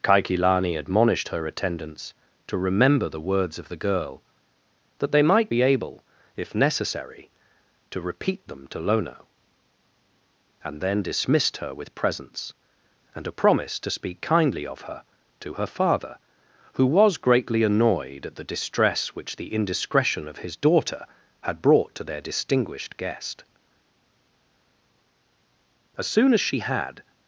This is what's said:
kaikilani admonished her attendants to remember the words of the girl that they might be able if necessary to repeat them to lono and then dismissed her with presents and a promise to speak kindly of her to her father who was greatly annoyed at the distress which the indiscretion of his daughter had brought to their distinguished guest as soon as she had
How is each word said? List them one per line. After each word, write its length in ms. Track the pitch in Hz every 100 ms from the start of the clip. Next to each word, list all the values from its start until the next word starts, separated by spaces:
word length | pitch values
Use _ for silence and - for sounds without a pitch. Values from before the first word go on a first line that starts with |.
kaikilani 720 | - 98 95 90 92 92 92 80
admonished 520 | 76 98 117 87 -
her 160 | 85
attendants 680 | 78 - 92 85 78 76 - _ _ _ -
to 100 | 95
remember 520 | 92 95 135 143 85
the 120 | 78
words 380 | 82 98 90 87
of 100 | 80
the 80 | 82
girl 460 | 101 92 73 67 _ _ _ _ _ _ _ _
that 120 | 147
they 100 | 147
might 300 | 151 214 220
be 140 | 120
able 420 | 127 135 76 - _ _ _ -
if 180 | 90
necessary 720 | 107 143 - 98 78 65 - - _ _ _ _ _ _
to 100 | 92
repeat 460 | 85 - - 185 -
them 200 | 69 71
to 100 | 82
lono 480 | 87 110 76 62 - _ _ _ _ _ _ _ _ _ _ _ _ _
and 180 | 78 76
then 220 | 92 104
dismissed 560 | 87 78 - 151 - -
her 140 | 73
with 220 | 69 73
presents 580 | - 98 82 67 - - - _ _ _ _ _
and 120 | - 78
a 60 |
promise 460 | - 208 139 69 -
to 100 | 98
speak 300 | - 92 90
kindly 460 | - 170 156 82 71
of 160 | 69
her 200 | - - _ _ _ _
to 140 | -
her 120 | 78 104
father 500 | - 185 117 67 67 _ _ _ _ _
who 120 | - 131
was 300 | 165 214 170
greatly 460 | 127 123 - 113
annoyed 640 | 107 104 117 85 67 69 78
at 100 | -
the 80 |
distress 640 | - 87 - - 107 98 -
which 280 | - 76 -
the 160 | 92
indiscretion 760 | 110 98 92 - 139 131 - 76
of 100 | 73
his 180 | 87 -
daughter 480 | 147 170 - - - _ _ _
had 220 | - 85
brought 320 | 135 147 80
to 100 | -
their 160 | 80 76
distinguished 760 | 76 - - 135 95 69 - -
guest 480 | 90 - - - - _ _ _ _ _ _ _ _ _ _ _ _ _ _ _ _ _ _ _ _ _ _ _ _ -
as 100 | -
soon 260 | - 269
as 80 | 240
she 200 | - 123
had 420 | 120 127 67 - _ _